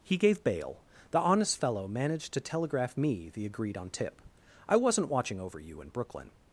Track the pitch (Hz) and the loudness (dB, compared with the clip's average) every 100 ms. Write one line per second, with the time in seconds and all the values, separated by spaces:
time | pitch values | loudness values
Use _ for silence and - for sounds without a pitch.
0 | - 180 208 202 - 87 67 - - - | 0 4 4 4 0 0 -4 -10 -16 -20
1 | - 160 170 202 208 - 135 104 95 110 | -2 2 4 4 4 2 0 0 -2 -2
2 | 143 160 - 135 - 160 165 135 123 - | -2 -2 -4 -6 -4 -4 0 0 -2 0
3 | 151 101 80 107 107 104 107 98 90 - | 0 0 -6 -6 -6 -2 -4 -4 -8 -4
4 | 123 - - _ - - - 220 247 226 | -4 -6 -20 _ -20 -20 2 4 6 2
5 | 175 135 - 95 92 80 78 76 71 120 | 2 0 0 -4 -6 -10 -14 -14 -8 -6
6 | - 73 58 - _ | -6 -8 -14 -20 _